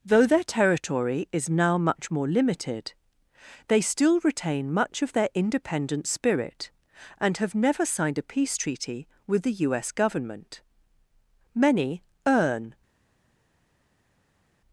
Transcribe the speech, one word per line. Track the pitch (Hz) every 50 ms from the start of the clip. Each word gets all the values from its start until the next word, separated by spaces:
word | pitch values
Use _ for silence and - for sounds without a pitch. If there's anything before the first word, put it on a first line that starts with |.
| _
Though | 196 214 220 254
their | 240 302 339 359
territory | - - 233 202 190 180 156 - - 143 127 123 123 127 147 - _
is | - 160 135 165
now | 165 165 175 175 175
much | 180 170 160 - - - -
more | 170 147 139
limited, | 135 170 233 269 247 165 - - - 120 110 - - _ _ _ _ _ _ _ _ _ _ - - - - _
they | - 220 220
still | 185 - - - 277 311 339 339
retain | - 320 - - - 165 147 143 135 135 151
much | 202 240 - - - 285
of | 262 -
their | 233 208 - _
independent | 180 185 214 247 262 _ - 170 151 143 135 151 143 160
spirit, | - - - - 247 208 135 113 - _ _ - - _ _ _ _ _ - - - - _
and | 208 196 185
have | - 214 190 -
never | 214 226 269 285 - 349
signed | - - - 165 151 143
a | 151 -
peace | - - 269 277 262 -
treaty | - - 156 131 - - - 120 120 147 _ _ _ _
with | - 196 208 -
the | 262
U | 214 190 156 135 127
S. | 120 - -
Government. | - - 214 220 - 165 123 113 107 104 - _ - - _ _ _ _ _ _ _ _ _ _ _ _ _ _ _ _ _ _ _
Many | 233 262 294 269 190 135 131 160 180 _ _ _ _ _
earn | 277 269 240 175 139 120 113 113 113 120 _ _ _ _ _ _ _ _ _ _ _ _ _ _ _ _ _ _ _ _ _ _ _ _ _ _ _ _ _ _ _ _ _ _ _ _ _ _ _